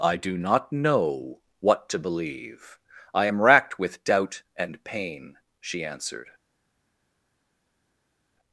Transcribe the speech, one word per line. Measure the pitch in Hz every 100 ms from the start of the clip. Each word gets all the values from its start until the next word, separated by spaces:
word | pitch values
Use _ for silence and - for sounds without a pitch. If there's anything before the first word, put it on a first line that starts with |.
"I | 85
do | 87 95
not | 90 90 123 -
know | 143 151 139 80 71 131 - _ _
what | 98 104 -
to | 196
believe; | 180 170 160 131 117 117 - - _ - -
I | 98
am | 104 104
racked | 113 139 - -
with | 90 -
doubt | - 98 95 - _
and | - 90 -
pain," | - 110 92 71 65 71 _ _
she | - 90
answered. | 78 69 - 57 60 _ _ _ _ _ _ _ _ _ _ _ _ _ _ _ _ _ _ _ _ _ _